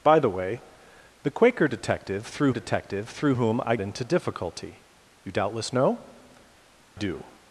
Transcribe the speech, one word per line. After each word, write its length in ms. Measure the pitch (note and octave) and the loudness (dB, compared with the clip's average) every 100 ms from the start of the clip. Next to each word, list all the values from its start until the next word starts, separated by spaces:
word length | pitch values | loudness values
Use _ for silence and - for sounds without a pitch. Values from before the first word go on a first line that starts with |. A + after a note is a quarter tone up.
"By 160 | D3 D#3 | 6 6
the 100 | C3 | 4
way, 320 | F#2 F#2 A#2+ - - - - - _ | 0 -6 -6 -12 -20 -20 -20 -20 _
the 80 | D3 | -6
Quaker 360 | - A#3+ - | 4 4 6
detective 600 | D#3 A2+ - F#2+ - G2 | 0 0 -2 -2 -2 -6
through 280 | A2 - C#3+ | -6 0 2
detective 580 | A#2 - A2 - G2 G#2+ | 2 -2 -4 -2 -8 -8
through 280 | - D3 | -2 0
whom 260 | B2 A2+ A#2 A2+ | 2 2 0 0
I 100 | A#2 | -2
into 240 | G2 - | -2 -6
difficulty 800 | A#2+ E3+ - - F2 - - F2+ - _ _ _ | -2 -2 -2 -6 -8 -8 -16 -16 -20 _ _ _
you 60 | G2+ | -6
doubtless 420 | G#2+ G2+ A2+ - | -2 -2 -4 -4
know?" 240 | A#2+ D#3 A#3 - - - - - - _ _ _ | 0 2 0 -10 -20 -20 -20 -20 -20 _ _ _
"do." 300 | - G#2 C#2 - - - | -8 -6 -6 -12 -20 -20